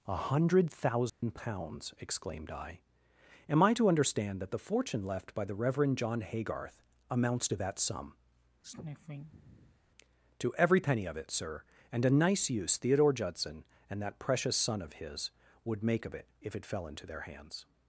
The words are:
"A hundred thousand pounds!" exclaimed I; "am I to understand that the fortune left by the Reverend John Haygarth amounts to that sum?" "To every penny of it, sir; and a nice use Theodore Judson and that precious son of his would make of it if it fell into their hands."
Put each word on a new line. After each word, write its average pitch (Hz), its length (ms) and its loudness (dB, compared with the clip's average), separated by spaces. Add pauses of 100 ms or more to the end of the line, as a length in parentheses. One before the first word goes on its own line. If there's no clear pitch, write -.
"A 95 80 -2
hundred 165 520 4
thousand 120 680 -2
pounds!" 80 640 -8
exclaimed 80 500 -8
I; 78 320 -10 (680)
"am 151 140 6
I 214 140 8
to 226 120 4
understand 110 520 2
that 92 100 -8
the - 80 -4
fortune 190 480 -4
left 95 300 -6
by 104 100 -2
the 101 80 -6
Reverend 131 460 2
John 117 220 -2
Haygarth 90 600 -6 (300)
amounts 123 360 2
to 101 100 0
that 95 240 -4
sum?" 71 340 -4 (2250)
"To 123 160 0
every 175 240 8
penny 113 260 2
of 80 100 -6
it, 78 140 -8
sir; 80 320 -6 (300)
and 120 120 2
a 131 60 6
nice 170 400 4
use 101 280 -2
Theodore 139 340 6
Judson 82 520 -4 (240)
and 101 140 -4
that 101 160 -6
precious 127 380 0
son 104 260 -2
of 78 120 -10
his 76 360 -10 (340)
would 110 200 -2
make 113 200 2
of - 120 -8
it - 120 -14 (140)
if 104 140 -8
it 101 100 -8
fell 90 220 -6
into 73 180 -12
their 80 160 -10
hands." 73 440 -14 (240)